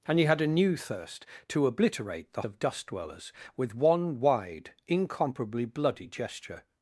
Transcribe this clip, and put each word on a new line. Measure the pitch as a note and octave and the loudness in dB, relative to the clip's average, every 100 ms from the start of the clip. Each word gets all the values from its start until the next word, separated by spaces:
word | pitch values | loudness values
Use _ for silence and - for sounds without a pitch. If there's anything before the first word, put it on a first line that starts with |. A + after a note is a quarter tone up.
| - | 2
And | E3 | 4
he | |
had | D3+ D#3 | 6 4
a | D#3 | 4
new | D#3+ F#3+ E3 | 4 4 2
thirst | - G2+ E2 - - - - | -4 -8 -10 -16 -18 -20 -4
to | D#3 C#3 | 2 2
obliterate | A2+ A3+ - G#2 E2 - | 4 0 0 -6 -8 -8
the | - | -6
of | A2 G2+ | -6 -2
dust | - - - | -2 -2 -10
dwellers | G2 D#2+ D#2 - - - | -8 -8 -12 -18 -18 -14
with | - B2+ | -6 -6
one | A2 D3+ E3+ F3 B2+ | 2 4 4 0 2
wide, | C#3 B2 F#2 D#2+ - _ - | 4 2 0 -10 -14 _ -2
incomparably | F3 F#3 - D3 C3 A2 A#2 | 0 0 0 -2 -2 -4 -2
bloody | A#2 D3+ D3 - B2+ | -4 0 0 -2 -12
gesture. | - A#2 - - F2 _ _ | -8 -8 -10 -14 -16 _ _